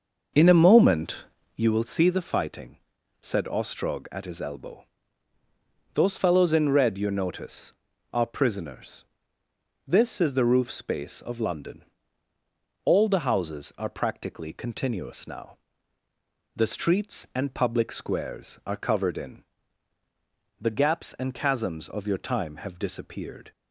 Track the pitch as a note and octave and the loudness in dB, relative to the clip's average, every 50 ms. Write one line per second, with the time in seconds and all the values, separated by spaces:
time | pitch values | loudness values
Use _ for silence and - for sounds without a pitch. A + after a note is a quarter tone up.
0 | _ _ _ _ _ _ _ C#3+ E3 F3+ F3+ E3 E3 F3+ G#3+ A#3+ F#3 G#2 F2 D#2 | _ _ _ _ _ _ _ 6 8 8 8 8 10 10 10 10 10 8 4 2
1 | E2+ - - - - _ _ _ _ _ _ - A2+ A2 G#2+ A2 A#2 - - - | 0 -6 -8 -12 -14 _ _ _ _ _ _ 0 2 2 2 2 0 0 2 2
2 | E3 F3+ E3+ F#3 - - - G2+ E2 D#2 - - C2+ A#1+ - _ _ _ _ _ | 2 4 2 0 -4 -2 -2 -2 -2 -4 -8 -12 -14 -16 -18 _ _ _ _ _
3 | _ _ _ _ - - - G#2 F2 - - G#2+ A2 - - - G2 D#2+ D2+ C#2 | _ _ _ _ -8 -2 -2 0 0 0 0 0 -2 -4 -6 -4 -2 -2 -4 -4
4 | C2 - - F#2+ - F#2 E2+ E2+ D#2+ D2+ D2 C2 B1+ A1+ - - _ _ _ _ | -8 -10 -10 -8 -8 -8 -6 -6 -6 -6 -8 -10 -12 -14 -14 -16 _ _ _ _
5 | _ _ _ _ _ _ _ _ _ _ _ _ _ _ _ _ _ _ _ - | _ _ _ _ _ _ _ _ _ _ _ _ _ _ _ _ _ _ _ 0
6 | E3+ G3+ - - - F3+ F3+ F#3 F3+ E3 D#3 D#3+ D3+ C#3+ C3+ C#3+ C3 A2+ F#2+ G2 | 0 0 2 0 2 4 4 4 4 4 2 2 2 2 4 4 2 2 0 -2
7 | G2+ G#2 G2+ G2 F#2+ F2+ - - - - - - - - _ _ _ _ _ _ | -4 -2 -2 -2 -2 -4 -4 -8 -12 -12 -12 -14 -14 -16 _ _ _ _ _ _
8 | _ _ - A#2+ A#2+ - - - C#3 B2 G2 G2 E2+ D2 C2 A#1+ - - - - | _ _ -2 -2 -2 -2 0 0 0 0 0 -2 -8 -10 -12 -14 -16 -18 -18 -18
9 | _ _ _ _ _ _ _ _ _ _ _ _ _ _ _ _ _ - D3 G3+ | _ _ _ _ _ _ _ _ _ _ _ _ _ _ _ _ _ 2 2 2
10 | A#3+ A#3 - - F3+ D3 B2+ C3 B2 A#2+ B2 B2+ B2+ - - - - - F2+ D2 | 2 2 0 0 0 0 2 2 4 4 4 4 2 0 -6 -8 -4 -4 -4 -4
11 | D2 E2 - - - - B2 A2+ A2+ F#2+ E2+ D2+ C#2 B1+ - - _ _ _ _ | -4 -8 -10 -10 -8 -10 -6 -4 -2 -2 -2 -4 -8 -12 -14 -14 _ _ _ _
12 | _ _ _ _ _ _ _ _ _ _ _ _ _ _ _ _ _ C#3 E3+ G3 | _ _ _ _ _ _ _ _ _ _ _ _ _ _ _ _ _ 4 4 4
13 | A3 G#3 G3 F3 C3+ C3+ A2+ G2 F2 D#2+ D#2 D2 D2 - _ - A2 G#2+ _ - | 4 4 2 0 2 2 2 2 0 -2 -6 -10 -10 -12 _ -6 -6 -6 _ -2
14 | - A2+ - _ - F#2+ _ - E2 D#2 D#2+ - - A#2 A2+ - - C3 A#2 F#2 | -2 -2 -2 _ -10 -10 _ -8 -10 -10 -8 -8 -8 -8 -6 -4 -4 -2 -2 -4
15 | C#2+ B1 - - - - C#2+ A#1+ A1 - - _ _ _ _ _ _ _ _ _ | -6 -8 -10 -12 -10 -10 -10 -12 -12 -16 -20 _ _ _ _ _ _ _ _ _
16 | _ _ _ _ _ _ _ _ _ _ _ - A2+ G#2+ - - - E3 F3 G3+ | _ _ _ _ _ _ _ _ _ _ _ -2 -2 -2 -2 -4 0 0 0 0
17 | G3+ _ - - - _ _ B2+ C#3 C3+ _ - B2 A#2 A#2 A#2+ A#2 - - - | 0 _ -6 -8 -8 _ _ -4 -4 -4 _ -2 -2 0 2 0 -2 -2 -4 -10
18 | - - F#2+ E2 D2 C2 A#1+ A#1 - - - - _ - G2+ - - - A2+ G2 | -4 -2 -2 -2 -2 -6 -8 -10 -12 -14 -16 -12 _ -8 -8 -6 -2 -2 0 0
19 | F#2+ F2+ E2 D#2+ C#2+ C2 A#2 - _ _ _ _ _ _ _ _ _ _ _ _ | 0 -2 -2 -4 -10 -10 -14 -20 _ _ _ _ _ _ _ _ _ _ _ _
20 | _ _ _ _ _ _ _ _ _ _ _ _ G#2+ A#2 A2 A#2 C#3 D3+ E3 - | _ _ _ _ _ _ _ _ _ _ _ _ -4 -2 0 2 2 0 0 -2
21 | - - - - B2+ C3+ B2+ - - C#3+ C3+ A#2+ A2 F#2+ E2 D#2+ - - - G#2 | -4 -10 -6 -4 -6 -6 -6 -2 -2 0 0 0 -2 -4 -4 -6 -10 -6 -8 -6
22 | F#2+ G#2 G2 F#2 - - B2+ A2+ F2 D#2 D2+ D2+ - G2 F2 F2+ G2+ F#2 - - | -2 -2 -2 -2 -2 -4 -2 -2 -2 -4 -8 -10 -10 -12 -6 -6 -4 -4 -4 -6
23 | - _ - G#2 E2+ C#2+ B1+ - - - _ _ _ _ | -8 _ -10 -10 -10 -10 -12 -14 -18 -20 _ _ _ _